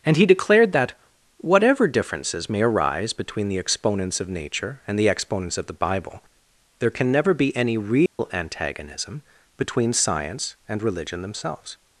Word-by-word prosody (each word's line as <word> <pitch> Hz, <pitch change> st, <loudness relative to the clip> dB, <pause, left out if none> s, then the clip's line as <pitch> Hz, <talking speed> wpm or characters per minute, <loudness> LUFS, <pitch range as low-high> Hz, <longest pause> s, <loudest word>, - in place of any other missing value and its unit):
And 155 Hz, 0 st, +4 dB
he 205 Hz, -, +8 dB
declared 210 Hz, +3 st, +7 dB
that, 125 Hz, -7 st, +2 dB, 0.4 s
whatever 220 Hz, +7 st, +5 dB
differences 85 Hz, -, -3 dB
may 105 Hz, -1 st, -1 dB
arise 110 Hz, -2 st, +1 dB
between 105 Hz, -1 st, -5 dB
the 95 Hz, -1 st, -3 dB
exponents 95 Hz, 0 st, -1 dB
of 95 Hz, -, -7 dB
Nature 90 Hz, -, -6 dB
and 105 Hz, -, -3 dB
the 105 Hz, 0 st, +4 dB
exponents 90 Hz, -5 st, -3 dB
of -, -, -6 dB
the -, -, -10 dB
Bible, 95 Hz, -3 st, -4 dB, 0.6 s
there 115 Hz, -, +1 dB
can 130 Hz, -2 st, 0 dB
never 150 Hz, +8 st, +4 dB
be 140 Hz, -5 st, 0 dB
any 120 Hz, -2 st, 0 dB
real 120 Hz, -, +1 dB
antagonism 85 Hz, -3 st, -6 dB, 0.4 s
between 120 Hz, -1 st, -1 dB
Science -, -, 0 dB
and 105 Hz, 0 st, -6 dB
Religion 90 Hz, -5 st, -4 dB
themselves. 105 Hz, +3 st, -9 dB
110 Hz, 155 wpm, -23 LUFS, 95-145 Hz, 0.6 s, he